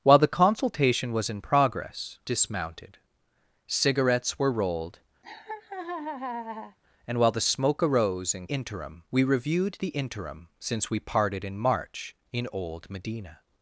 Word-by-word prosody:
While 140 +1 +11
the 150 +1 +5
consultation 150 - +3
was 110 -1 0
in 105 -3 -6
progress, 140 -2 +1
dismounted; 80 0 -1 0.7
cigarettes 125 -3 +3
were 140 -1 +2
rolled, 85 -7 -3 2.1
and 120 0 -3
while 115 -1 +6
the 115 - -4
smoke 140 +7 +2
arose 100 - +2
in 90 -1 -11
interim, 95 - -7
we 130 +1 +3
reviewed 150 +9 +1
the 185 -5 -5
interim 105 - -7
since 115 -3 -2
we 110 - 0
parted 100 -2 -1
in 100 +1 -7
March 125 +1 -2 0.2
in 120 0 -3
old 85 -2 -8
Medina. 95 -3 -9
115 Hz, 130 wpm, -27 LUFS, 95-135 Hz, 2.1 s, While